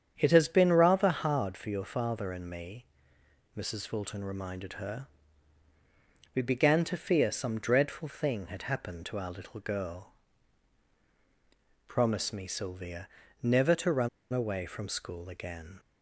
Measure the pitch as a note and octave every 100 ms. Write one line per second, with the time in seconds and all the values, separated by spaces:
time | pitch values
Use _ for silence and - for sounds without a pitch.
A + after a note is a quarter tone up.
0 | _ - C#3+ E3 D3+ F#3+ F3+ E3+ E3+ F#3+
1 | F#3+ D#3 D3+ C#3+ G2 F2+ A2 G2+ F#2+ B2+
2 | A#2 A2 G2 F2+ F2 F2 F2 A2+ _ _
3 | _ _ _ _ _ - G2 G#2+ - A2
4 | G2+ G#2 G2 G2 F#2 F#2 F#2+ - G2 A2+
5 | C3+ _ _ _ _ _ _ _ _ _
6 | _ _ - C3+ B2 B2 D3 D#3+ E3 F3
7 | - E3+ A2+ - B2 A2 - B2+ C#3+ -
8 | D3+ - D3 A2 E2 G#2 - C3+ - F2
9 | F2 G#2 F#2 F2+ F2 G#2+ - G2+ F2+ F2
10 | F#2+ _ _ _ _ _ _ _ _ _
11 | _ _ _ _ _ _ _ _ _ -
12 | A#2 G#2 - G2+ F#2 - G2 F#2 F2+ F2
13 | F2+ - - _ A#2+ B2 C#3 E3+ F3+ C3+
14 | A#2+ _ _ B2+ A2 F#2+ F2 - G2+ -
15 | - F2 F2 F2+ F2+ E2+ E2 F#2+ _ _